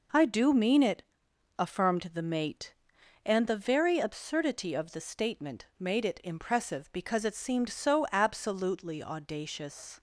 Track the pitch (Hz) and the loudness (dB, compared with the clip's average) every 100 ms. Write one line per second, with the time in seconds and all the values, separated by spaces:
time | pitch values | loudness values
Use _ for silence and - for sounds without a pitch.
0 | _ 294 311 220 269 269 220 285 247 - | _ 4 4 6 6 6 6 6 4 0
1 | _ _ _ _ _ - 175 - 190 180 | _ _ _ _ _ -4 -4 2 2 2
2 | 175 170 165 160 156 - - _ _ _ | -2 -4 -2 0 -2 -6 -16 _ _ _
3 | _ _ - 220 233 220 202 269 349 339 | _ _ 0 2 2 -2 2 2 4 2
4 | 208 - - 311 320 - 180 143 160 160 | 0 -4 -4 0 0 -2 -4 -4 -4 -8
5 | - - 220 - 147 113 - _ 185 214 | -12 -4 -4 -4 -10 -10 -16 _ -2 0
6 | 214 - 180 165 - 240 - 143 147 180 | -2 -4 -8 -8 0 -2 0 -8 -6 -10
7 | - 226 214 - - 247 226 - 294 302 | -4 -2 -2 -4 -2 0 0 -2 2 2
8 | 294 196 214 - 226 190 185 185 175 156 | 2 2 2 0 -6 -2 -4 -4 -8 -8
9 | - 156 147 151 151 - 143 - - - | -8 -10 -8 -8 -8 -10 -12 -12 -18 -16